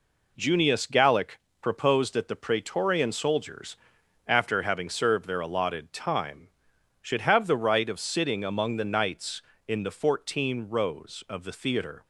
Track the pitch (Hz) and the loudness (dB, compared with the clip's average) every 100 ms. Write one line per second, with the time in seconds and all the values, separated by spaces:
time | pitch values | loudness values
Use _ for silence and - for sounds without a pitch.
0 | _ _ _ - 139 175 151 117 - 170 | _ _ _ -6 0 4 4 2 2 6
1 | - 113 95 - _ _ 120 110 139 135 | 6 6 0 -12 _ _ -4 2 4 4
2 | 127 120 - 107 - 110 - 175 190 180 | 2 -2 -4 -8 -2 -2 -2 -2 0 0
3 | 123 - 147 151 - 67 - - _ _ | 0 -2 0 -2 -4 -16 -16 -18 _ _
4 | _ _ - 120 - 101 95 92 87 - | _ _ 2 2 4 0 0 -2 -4 0
5 | 120 107 90 92 82 92 90 85 76 - | 2 2 0 -4 -2 -2 -2 -4 -10 -10
6 | - 139 78 71 87 _ _ _ _ _ | -4 -2 -4 -12 -20 _ _ _ _ _
7 | - 117 107 220 196 135 110 113 113 95 | -6 -2 4 4 4 0 4 2 2 -4
8 | - 170 151 101 98 101 110 113 104 107 | -4 -2 -2 -2 -2 -2 -2 -2 0 0
9 | 101 90 - - _ _ - 110 98 - | 0 -2 -10 -12 _ _ -4 -4 -4 0
10 | 151 139 - 147 135 123 104 113 98 73 | 0 0 -4 -4 -2 -4 -4 -2 -2 -4
11 | - - - 95 92 - 135 120 85 69 | -14 -18 -10 -10 -10 -6 -2 -2 -4 -12